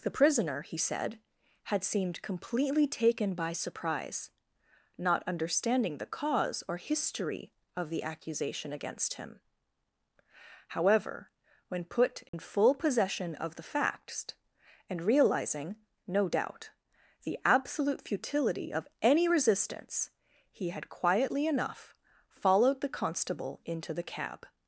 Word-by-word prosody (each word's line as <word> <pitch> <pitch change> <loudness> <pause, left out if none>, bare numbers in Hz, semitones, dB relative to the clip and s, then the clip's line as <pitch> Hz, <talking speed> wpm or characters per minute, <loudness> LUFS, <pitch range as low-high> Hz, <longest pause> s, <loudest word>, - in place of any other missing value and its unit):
The - - -2
prisoner, 230 - +4
he 165 - -9
said, 215 +6 0 0.5
had 200 -3 -1
seemed 190 -4 +1
completely 260 - +1
taken 230 -6 +2
by 165 -1 -3
surprise, - - -3 0.7
not 175 -1 +2
understanding 175 - +1
the - - -8
cause 300 0 0
or 170 - -3
history 305 - -1 0.2
of 175 -3 -4
the 165 - -3
accusation 155 -2 -5
against 145 - -2
him; - - -13 1.3
however, 200 +6 +2 0.4
when 180 -1 -4
put 240 +8 +1
in 170 - -11
full 215 +9 +4
possession 200 - 0
of 165 +2 -7
the 165 - -11
facts, 290 - -2 0.6
and 175 -3 -5
realizing, 200 - +3 0.3
no 200 +1 +2
doubt, - - -3 0.5
the - - -5
absolute 275 +2 +3
futility 285 +8 -2
of - - -3 0.2
any 335 +5 +6
resistance, 275 - +3 0.4
he 180 - -5
had 170 - -7
quietly 245 +11 +1
enough 305 -5 -2 0.4
followed 235 +8 +4
the 280 - 0
constable - - -3
into 165 -1 -5
the 170 +2 -5
cab. - - -7
200 Hz, 120 wpm, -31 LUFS, 170-265 Hz, 1.3 s, any